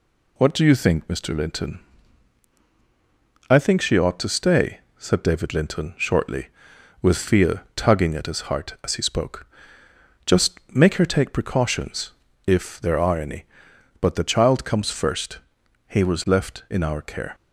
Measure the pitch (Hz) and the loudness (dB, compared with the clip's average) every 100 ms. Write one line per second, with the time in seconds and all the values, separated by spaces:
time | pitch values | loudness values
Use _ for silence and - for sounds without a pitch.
0 | _ _ _ _ 135 - 156 135 - 80 | _ _ _ _ 0 4 4 4 4 0
1 | - 85 - 76 80 - 76 90 _ _ | -2 -8 -4 -4 -4 -6 -8 -8 _ _
2 | _ _ _ _ _ _ _ _ _ _ | _ _ _ _ _ _ _ _ _ _
3 | _ _ _ _ _ 139 170 185 - 101 | _ _ _ _ _ 4 4 0 2 2
4 | 90 - 107 - 180 160 73 - _ _ | 2 0 -6 -2 2 2 0 -6 _ _
5 | - 98 - 80 85 82 78 - 78 - | -4 0 0 -2 -2 -4 -4 -8 -10 -8
6 | - 85 - 67 - _ - - _ _ | 0 0 0 -8 -10 _ -20 -20 _ _
7 | 92 85 - 107 85 82 _ - - 101 | 0 0 2 4 4 0 _ -2 2 4
8 | 85 76 71 80 - 71 - - - - | 2 -2 -8 -10 -6 -6 -6 -14 -10 -6
9 | - - - - - _ - - _ _ | -4 -6 -8 -12 -20 _ -20 -20 _ _
10 | _ _ - 180 - - _ 127 180 - | _ _ 0 2 2 -6 _ 4 4 6
11 | 165 - 135 - - 131 120 - - - | 0 2 0 -4 -2 -2 0 -4 -6 -10
12 | - _ _ _ - 90 - - 90 78 | -12 _ _ _ 0 0 0 -6 -2 0
13 | 87 85 73 - _ _ - _ _ _ | 0 -2 -6 -12 _ _ -20 _ _ _
14 | 90 - 82 - 120 131 - 107 101 - | -2 -2 -2 2 2 2 -2 -4 -4 -4
15 | 71 - - - _ _ _ _ _ 107 | -4 -4 -10 -14 _ _ _ _ _ 0
16 | 92 82 - 95 - - _ 98 80 76 | 0 0 2 0 0 -16 _ -4 -2 -6
17 | - - - - _ | -8 -10 -10 -12 _